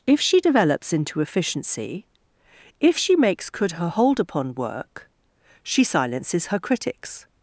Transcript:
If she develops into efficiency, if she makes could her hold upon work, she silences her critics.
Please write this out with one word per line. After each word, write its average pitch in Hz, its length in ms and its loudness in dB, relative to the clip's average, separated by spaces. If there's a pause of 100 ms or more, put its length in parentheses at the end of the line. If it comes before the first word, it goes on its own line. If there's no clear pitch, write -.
If 285 120 4
she - 220 4
develops 226 540 2
into 151 280 -2
efficiency, 143 840 -6 (720)
if 330 180 4
she 359 200 2
makes 226 320 2
could 190 240 -2
her 170 160 -4
hold 240 340 2
upon 135 340 -4
work, 117 560 -8 (520)
she - 220 2
silences 135 680 -2
her 202 120 -2
critics. - 680 -6 (140)